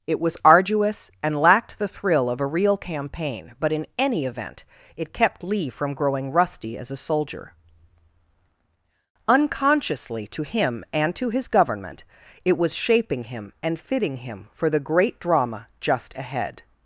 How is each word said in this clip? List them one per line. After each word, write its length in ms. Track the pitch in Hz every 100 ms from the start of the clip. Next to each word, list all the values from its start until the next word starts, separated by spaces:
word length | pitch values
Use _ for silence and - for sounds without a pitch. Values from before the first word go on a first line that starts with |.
| -
It 120 | 156
was 180 | 165 165
arduous 680 | 156 170 185 214 208 214 - _
and 180 | 156 151
lacked 380 | 160 208 - -
the 100 | 208
thrill 420 | - 196 156 123
of 120 | 123
a 40 |
real 300 | 139 160 202 202
campaign, 760 | 180 156 143 - 151 110 82 -
but 120 | 156
in 140 | 156 156 -
any 280 | 269 208
event, 400 | 131 117 87 - - - - -
it 160 | 160
kept 300 | - 226 -
Lee 260 | 180 208 143
from 240 | - 143
growing 380 | 139 143 135 135
rusty 460 | 156 175 - 113 -
as 140 | 120
a 60 | 135
soldier. 560 | - 151 147 - - _ _ _ _ _ _ _ _ _ _ _ _ _ _ _ _ _ -
Unconsciously 1000 | 262 294 - 277 294 - 143 - 113 104
to 160 | -
him 400 | 147 226 151 117 -
and 240 | 151 156
to 140 | - 254
his 180 | 233 254
Government, 560 | 214 147 107 92 69 - _ - -
it 140 | 180 165
was 180 | 170
shaping 500 | - - 226 220 127
him 280 | 113 123 101 _
and 180 | 160 165
fitting 380 | - 262 185 131
him 320 | 123 101 104
for 180 | - 160
the 100 | 151
great 400 | 139 165 233 -
drama 480 | 175 160 123 107 - _
just 360 | - 127 - -
ahead. 460 | 127 131 87 62 _ _